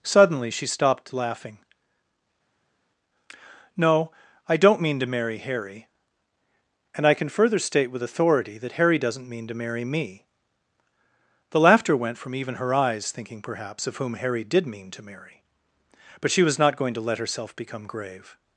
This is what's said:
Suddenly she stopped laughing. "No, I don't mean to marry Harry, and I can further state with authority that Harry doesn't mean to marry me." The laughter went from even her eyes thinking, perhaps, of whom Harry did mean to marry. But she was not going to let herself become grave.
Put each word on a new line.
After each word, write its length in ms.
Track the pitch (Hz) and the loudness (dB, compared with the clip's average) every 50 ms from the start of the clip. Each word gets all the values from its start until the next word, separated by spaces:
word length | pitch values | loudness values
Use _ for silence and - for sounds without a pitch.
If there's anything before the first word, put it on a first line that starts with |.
| _ | _
Suddenly 460 | - - 202 202 175 160 135 117 117 | 4 6 6 6 6 6 -6 -6 -6
she 160 | - - 147 | -8 -8 -6
stopped 480 | 123 - - 147 135 127 - _ - - | -8 -4 0 2 0 0 0 _ -10 -8
laughing. 460 | 127 120 117 113 - - 113 107 104 _ _ _ _ _ _ _ _ _ _ _ _ _ _ _ _ _ _ _ _ _ _ _ _ _ _ _ _ _ _ _ _ _ _ - - - - - - - _ _ | -6 -6 -6 -8 -10 -14 -18 -20 _ _ _ _ _ _ _ _ _ _ _ _ _ _ _ _ _ _ _ _ _ _ _ _ _ _ _ _ _ _ _ _ _ _ _ -20 -20 -20 -20 -20 -20 -20 _ _
"No, 360 | - 165 160 160 156 165 160 _ _ _ _ _ _ _ | 0 2 4 4 2 0 -4 _ _ _ _ _ _ _
I 80 | - 165 | -2 2
don't 260 | 156 190 202 214 160 | 6 6 6 6 4
mean 180 | 170 156 143 131 | 0 -2 -2 -2
to 80 | 131 | -4
marry 320 | 123 127 120 117 113 110 104 | -4 -4 -4 -4 -4 -6 -8
Harry, 480 | 101 135 131 120 101 98 98 110 - _ _ _ _ _ _ _ _ _ _ _ _ _ _ _ _ _ _ _ _ _ - | -8 -8 -8 -8 -8 -10 -14 -18 -20 _ _ _ _ _ _ _ _ _ _ _ _ _ _ _ _ _ _ _ _ _ -6
and 140 | - 147 | 2 4
I 80 | 151 147 | 4 4
can 140 | - 156 143 | 4 0 -6
further 300 | - - 214 240 220 180 | 0 2 2 2 2 -2
state 300 | - - - 147 135 123 | -4 0 0 0 0 0
with 140 | 127 123 123 | -4 -8 -8
authority 560 | 117 - - 165 170 156 131 - 104 104 110 | -8 -2 0 2 2 2 2 0 -4 -12 -12
that 140 | 123 120 - | -12 -10 -2
Harry 260 | - 170 170 165 147 | 0 0 2 2 0
doesn't 300 | 131 120 113 131 127 123 | 0 -4 -4 -6 -12 -14
mean 180 | 120 117 113 | -12 -12 -12
to 80 | 113 117 | -10 -10
marry 280 | 117 117 117 117 117 120 | -8 -8 -8 -8 -8 -6
me." 420 | 123 143 165 147 98 92 101 _ _ _ _ _ _ _ _ _ _ _ _ _ _ _ _ _ _ _ _ _ _ _ _ _ _ | -6 -6 -6 -6 -8 -12 -20 _ _ _ _ _ _ _ _ _ _ _ _ _ _ _ _ _ _ _ _ _ _ _ _ _ _
The 100 | - 156 | 6 10
laughter 380 | 160 170 208 226 - - 156 | 10 10 10 8 6 0 0
went 200 | 123 120 117 120 | 0 0 -4 -6
from 180 | - - 131 127 | -8 -10 -10 -8
even 200 | 135 131 131 123 | -8 -6 -8 -8
her 180 | 104 127 127 131 | -6 -4 0 0
eyes 380 | 139 135 123 113 107 101 - | 2 2 0 -2 -4 -8 -10
thinking, 300 | - - 110 - 120 107 | -10 -12 -14 -14 -16 -16
perhaps, 460 | 101 - 110 92 110 98 107 - - | -12 -12 -12 -12 -12 -14 -12 -10 -10
of 100 | 131 113 | -10 -8
whom 180 | - 135 123 113 | -6 -8 -8 -6
Harry 280 | 101 127 127 123 117 104 | -6 -6 -4 -4 -6 -6
did 240 | 104 156 185 180 | 0 0 0 0
mean 240 | 131 107 101 95 95 | -2 -12 -14 -16 -18
to 120 | - - 107 | -20 -20 -20
marry. 400 | 101 98 92 - - _ _ _ _ _ _ _ _ _ _ _ _ _ _ _ - - - | -20 -20 -20 -20 -20 _ _ _ _ _ _ _ _ _ _ _ _ _ _ _ -20 -16 -4
But 100 | - 147 | -4 -2
she 120 | - 190 180 | 2 2 2
was 160 | 160 135 143 | 2 2 2
not 180 | 151 147 135 | 2 2 2
going 160 | - 135 127 113 | 0 -6 -4 -4
to 60 | 117 | -4
let 180 | 110 117 113 113 | -4 -4 -4 -4
herself 360 | 117 107 - - 113 107 - | -6 -8 -8 -10 -10 -12 -12
become 320 | - 117 - - 110 107 | -14 -14 -12 -12 -14 -14
grave. 500 | 101 - 110 101 95 92 95 98 - - _ _ _ _ | -12 -12 -12 -12 -12 -14 -18 -20 -20 -20 _ _ _ _